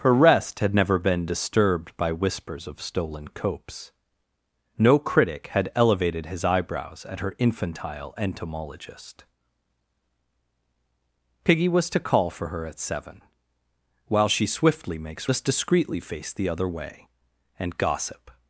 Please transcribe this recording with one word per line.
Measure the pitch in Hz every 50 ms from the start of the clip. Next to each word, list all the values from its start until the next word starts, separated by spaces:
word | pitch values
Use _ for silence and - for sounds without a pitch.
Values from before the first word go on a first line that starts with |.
Her | - 131 123
rest | 123 151 165 143 117 - - - -
had | 107 98 98
never | 104 95 92 98
been | 87 87 98 90 87 85
disturbed | 82 87 - - - - 113 104 98 90 85 85 - _
by | - 85 85
whispers | 85 82 95 95 - - _ - - - -
of | - - -
stolen | - - - 92 82 78 76 76 73
copes; | 73 _ - - 101 76 67 _ - - - - - _ _ _ _ _ _ _ _ _ _ _ _ _ _ _ _ _
no | - 110 117 139
critic | 147 - - - 165 120 90 76 73 - -
had | - 101 92 - _
elevated | 120 120 117 104 90 92 87 82 82 78
his | 80 92 85 92
eyebrows | 90 92 92 87 - 85 - - - - - -
at | - 95 85
her | 98 98 -
infantile | - 123 120 - - - 87 78 - - 78 76 73 76 71 -
entomologist. | - 107 98 87 - 90 82 78 78 78 73 69 - - - - - - - - - - _ _ _ _ _ _ _ _ _ _ _ _ _ _ _ _ _ _ _ _ _ _ _ _ _ _ _ _ _ _ _ _ _ _ _ _ _ _ _ _ _ _ _ _
Piggy | - 170 160 175 180
was | 170 180 170 -
to | - 180
call | - - - 110 90 85
for | - - 85
her | 78 85 82 80
at | 80 76 -
seven. | - - 85 73 - - - - _ _ _ _ _ _ _ _ _ _ _ _ _ _ _ _ _
While | _ 107 104 107
she | 107 - - 113
swiftly | 104 - - 156 160 156 - - - 82
makes | 80 80 80 78 - - -
us | 131 -
discreetly | _ - 131 - - - 175 180 156 - - 87
face | - - 87 76 73 -
the | - - 98 90
other | 82 85 92
way | 92 82 80 73 71 - - - _ _ _ _ _ _ _ _ _ _
and | _ 92 87 -
gossip. | - 98 85 71 - - - - _ _ - - _ _